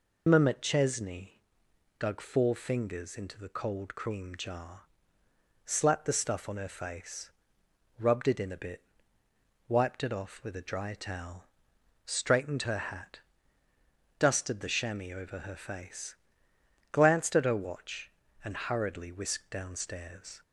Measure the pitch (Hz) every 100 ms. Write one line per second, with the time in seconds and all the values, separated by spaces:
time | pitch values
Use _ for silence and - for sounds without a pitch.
0 | _ _ 165 160 139 - - 147 135 120
1 | 98 90 95 _ _ _ _ _ _ _
2 | 107 101 - 135 120 117 - 127 110 87
3 | 85 - 98 - 95 - 113 98 98 -
4 | 117 104 92 90 - 87 85 90 _ _
5 | _ _ _ _ _ _ - - 151 -
6 | - 135 - 101 - 101 98 - 90 87
7 | - - - _ _ _ _ _ _ -
8 | 113 120 135 120 95 90 90 90 _ _
9 | _ _ _ _ _ _ - 120 127 -
10 | 127 107 95 - 117 92 - 95 104 104
11 | - 92 85 92 - _ _ _ _ _
12 | - - - 127 147 139 123 101 - 92
13 | - - _ _ _ _ _ _ _ _
14 | _ _ 147 131 - 104 98 - 117 104
15 | 90 92 92 95 92 95 - 95 92 -
16 | - - _ _ _ _ _ _ _ -
17 | 156 165 - 165 127 110 92 - - -
18 | - _ _ - 110 92 - 120 101 87
19 | 87 90 95 - _ 95 92 90 - 90
20 | 85 92 - - _